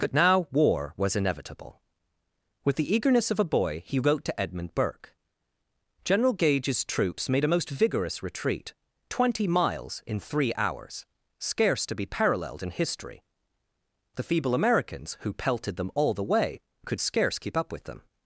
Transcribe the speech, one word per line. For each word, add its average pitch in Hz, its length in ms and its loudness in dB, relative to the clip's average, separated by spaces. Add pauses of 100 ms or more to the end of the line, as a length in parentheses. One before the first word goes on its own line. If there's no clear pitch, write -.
But - 140 -2
now 180 340 4
war 90 460 2
was 98 220 0
inevitable. 82 640 -4 (800)
With 139 140 2
the 160 180 2
eagerness 240 360 4
of 190 80 0
a 170 120 0
boy 85 340 0
he 135 140 0
wrote 147 240 2
to - 180 -4
Edmund 85 320 -4
Burke: - 400 -2 (920)
"General 233 260 4
Gage's 139 540 2
troops - 420 -2
made 135 160 2
a 156 100 2
most 175 160 0
vigorous 135 540 0
retreat, - 500 -4 (360)
twenty 240 360 0
miles 127 600 -2
in 107 160 -4
three 143 320 0
hours, 78 520 -6 (320)
scarce - 480 0
to 107 100 -6
be 98 100 -2
paralleled 90 580 -2
in 90 60 -4
history; - 540 -6 (920)
the - 120 -4
feeble 135 280 2
Americans, 151 680 0
who 104 100 -4
pelted 110 420 -4
them 95 200 -4
all 139 180 2
the 101 160 -4
way, 165 320 -2 (240)
could - 160 -4
scarce - 400 -2
keep 104 180 -6
up 160 140 -4
with - 140 -10
them." - 180 -12 (220)